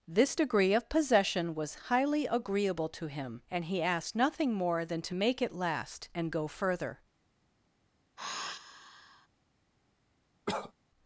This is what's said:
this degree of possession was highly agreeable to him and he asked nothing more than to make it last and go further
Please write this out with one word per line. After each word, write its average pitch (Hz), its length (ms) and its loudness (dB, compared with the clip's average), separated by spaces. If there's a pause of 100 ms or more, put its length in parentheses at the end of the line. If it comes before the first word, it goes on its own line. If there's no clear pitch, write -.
this 202 280 4
degree 202 400 4
of 220 140 2
possession 196 640 2
was - 360 -6
highly 277 360 2
agreeable 196 640 0
to 160 200 -8
him 135 420 -6
and 175 160 -4
he 180 160 -2
asked 170 340 -2
nothing 262 380 0
more 170 320 0
than 165 160 -4
to - 140 -6
make 220 280 0
it 165 140 -2
last 170 580 -4
and 165 180 -2
go 156 140 0
further 170 540 -2 (4000)